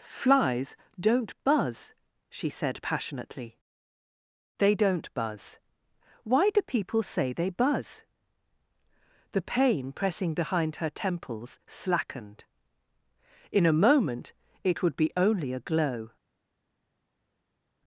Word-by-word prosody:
"Flies 235 - +2 0.2
don't 225 +4 +2
buzz" 295 +3 +1 0.4
she - - -3
said - - -3
passionately. - - -5 1.0
"They 200 +1 +5
don't 195 -5 +1
buzz. 110 -2 -4 0.6
Why 265 - +4
do 415 0 +3
people 225 - -1
say 130 -10 -1
they 170 +6 -1
buzz?" 250 +10 0 1.3
The - - 0
pain 230 - +1
pressing 180 0 -1
behind 165 -1 -1
her 160 -2 -2
temples 140 - -5
slackened. 130 - -3 1.1
In 190 -4 +5
a 160 -1 +4
moment 210 - +4 0.3
it 180 -3 +1
would 175 -4 +1
be 155 0 +2
only 180 -8 +2
a 130 - -4
glow. 125 -6 -1
175 Hz, 105 wpm, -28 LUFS, 135-215 Hz, 1.3 s, They